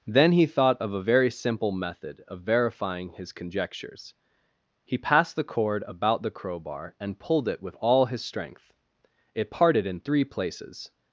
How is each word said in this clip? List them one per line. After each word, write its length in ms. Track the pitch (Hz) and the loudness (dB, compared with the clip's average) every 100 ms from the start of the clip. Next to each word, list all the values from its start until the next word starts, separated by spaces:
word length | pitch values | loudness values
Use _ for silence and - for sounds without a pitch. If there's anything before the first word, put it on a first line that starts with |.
| - | 2
Then 240 | 117 160 | 4 6
he 140 | 175 | 6
thought 320 | 156 - 131 127 | 4 4 2 2
of 120 | 107 | -2
a 80 | 98 | -2
very 280 | 95 127 127 | 2 4 2
simple 420 | - 123 113 107 | 0 -4 -2 -2
method 520 | 92 90 87 76 71 - | -2 -6 -8 -14 -16 -16
of 140 | 95 | -12
verifying 680 | 90 117 120 - 98 90 90 | 0 2 0 -2 -6 -6 -10
his 220 | - 90 | -12 -14
conjectures. 800 | - 87 95 90 - - - - _ _ _ _ _ _ _ | -12 -8 -6 -6 -8 -14 -16 -20 _ _ _ _ _ _ _
He 140 | _ 123 | _ -6
passed 380 | - 147 170 | 4 4 4
the 80 | - | -4
cord 400 | 147 - 107 104 95 | -4 -2 -2 -2 -6
about 360 | 87 107 113 | -2 0 0
the 80 | 113 | -2
crowbar 640 | - 98 87 80 73 85 _ | -8 -8 -8 -8 -10 -12 _
and 180 | 101 98 | -10 -8
pulled 300 | - 160 110 | -2 0 0
it 140 | 85 | -6
with 140 | 95 - | -8 -4
all 260 | 113 131 | 2 4
his 200 | 123 120 | 4 -2
strength. 480 | - 104 78 - _ _ _ _ _ _ _ | -8 -8 -10 -14 _ _ _ _ _ _ _
It 160 | 113 104 | -6 -6
parted 340 | - 170 127 | 2 4 4
in 160 | 98 90 | 0 -6
three 240 | - 147 | 0 0
places. 680 | 135 - 92 - 85 - - _ _ | 0 -2 -4 -6 -16 -16 -20 _ _